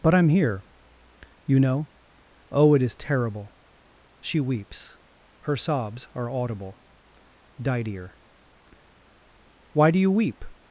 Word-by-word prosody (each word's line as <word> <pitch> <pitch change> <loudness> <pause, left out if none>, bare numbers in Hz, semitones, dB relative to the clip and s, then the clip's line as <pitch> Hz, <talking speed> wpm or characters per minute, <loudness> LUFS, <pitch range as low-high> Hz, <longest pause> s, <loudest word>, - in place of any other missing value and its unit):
But 165 +2 +5
I'm 175 -3 +6
here, 145 - +2 0.8
you 135 -1 +4
know, 135 +3 +2 0.7
Oh, 150 +1 +7
it 140 - +5
is 120 -4 -2
terrible! 115 -7 -3 0.7
She 160 - -2
weeps; 130 -7 -6 0.4
her 145 - -2
sobs 125 -6 -4
are 120 -1 -5
audible. 115 -7 -6 0.8
DIDIER. 110 -8 -5 1.6
Why 155 +1 +6
do 185 - +2
you 190 0 +4
weep? 215 +3 0
130 Hz, 110 wpm, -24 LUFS, 115-150 Hz, 1.6 s, Oh